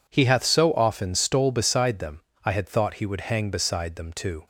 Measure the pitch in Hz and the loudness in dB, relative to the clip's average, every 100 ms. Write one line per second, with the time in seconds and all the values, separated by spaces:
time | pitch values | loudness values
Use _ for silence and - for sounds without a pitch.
0 | _ - 127 127 - - 165 - 113 - | _ 2 4 4 4 4 4 4 0 0
1 | 95 90 - 135 135 120 - 127 127 98 | -4 -2 0 2 2 0 0 2 0 -2
2 | 78 76 _ _ - 98 92 117 104 - | -8 -10 _ _ -2 -2 0 0 0 -2
3 | 104 95 - 113 104 92 - 90 85 82 | -6 -6 -4 -2 -2 -4 -2 -2 -4 -8
4 | 85 - 98 80 | -12 -8 -8 -6